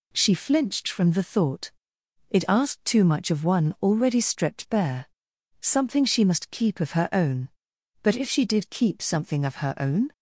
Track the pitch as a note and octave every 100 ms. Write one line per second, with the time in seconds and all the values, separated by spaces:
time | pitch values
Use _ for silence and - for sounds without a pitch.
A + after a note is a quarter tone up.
0 | _ - - F3 - D4+ A#3 - - -
1 | F3 E3+ F#3 G#3+ D3+ - - _ _ _
2 | _ _ _ F#3+ E3+ G#3 - - - A3+
3 | F3+ D3+ - D3+ D#3+ F#3 D#3 - G3 G#3+
4 | B3+ A#3+ - - D#3 - - G#3+ D#3+ B2+
5 | - _ _ _ _ _ - C4+ C4 C#4+
6 | C4 - G3 E3+ - - A3+ - D#3+ E3
7 | E3+ G3 D#3 B2+ C3 _ _ _ _ _
8 | G#3 A#3+ C4+ - A#3 G#3+ - - A3+ -
9 | - D#3+ - D3 C#3 - C#3 - C#3 E3
10 | C#4 _